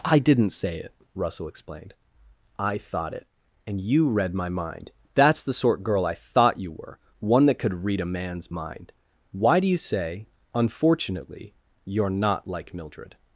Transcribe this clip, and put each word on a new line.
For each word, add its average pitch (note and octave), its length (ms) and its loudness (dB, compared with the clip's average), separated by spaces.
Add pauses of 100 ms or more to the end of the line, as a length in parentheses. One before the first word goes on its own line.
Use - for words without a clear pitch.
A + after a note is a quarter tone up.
"I D#3 160 4
didn't B2 320 4
say E2+ 260 -6
it," D#2+ 160 -12 (220)
Russell E2+ 320 -6
explained. - 460 -14 (640)
"I G2+ 200 -2
thought E2 360 -6
it, - 140 -12 (400)
and G2+ 120 -4
you C#3 300 2
read F#2+ 240 0
my F2+ 160 -2
mind. F2 420 -8 (240)
That's D3 280 6
the C3+ 100 -4
sort G2+ 300 2
girl G2 220 2
I E2 100 -2
thought - 440 2
you F2+ 120 -6
were - 280 -14 (200)
one A#2 260 4
that C#3+ 140 2
could F2+ 260 -2
read G2+ 160 0
a F2 40 -2
man's F2+ 440 -6
mind. E2 440 -10 (380)
Why A2+ 280 2
do F#3+ 80 0
you F3+ 100 2
say F#2 500 -6 (280)
'unfortunately' A#2 960 0 (320)
you're G2 240 0
not G2 380 0
like F2 260 -10
Mildred?" E2 420 -14 (200)